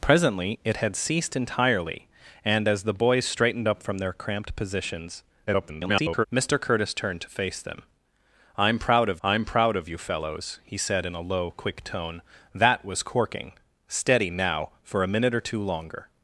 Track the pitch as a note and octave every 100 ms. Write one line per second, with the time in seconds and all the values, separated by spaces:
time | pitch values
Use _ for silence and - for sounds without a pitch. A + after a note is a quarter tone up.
0 | - D#3+ D#3+ G2 F#2 - A2 G#2+ A2 F#2+
1 | - E3 - C3+ B2 - B2+ G#2 E2 -
2 | _ _ - - G#2+ G#2+ G#2+ G#2 G#2+ G2
3 | A#2+ B2+ A#2+ - A#2+ A2+ A2 G#2 - G2
4 | F#2+ - - G#2 G#2 - G2+ G2 - E2+
5 | E2+ - _ _ - G2 - D#2 F#2+ G#2
6 | B2 - A2 B2+ B2+ D3 - A2+ G#2 -
7 | G#2 E2+ - - F#2+ - - - - _
8 | _ _ _ _ _ - G2+ A2+ - A#2+
9 | A2 F2 G2 G#2+ G#2+ A#2 A2+ G2 D#2 E2
10 | - E2+ D#2 D#2+ - - _ G2+ - G2
11 | F2 F2 F2 F#2 F2 - G2+ - - G2
12 | E2 E2+ _ - _ G2 A#2 A#2 G2 F#2
13 | - B2+ A2 - - - _ _ _ -
14 | - B2 F#2 F2 F#2 D#2 D2+ _ - G2
15 | F#2 G#2+ B2 A#2 - A2 G2+ E2 D#2+ -
16 | - _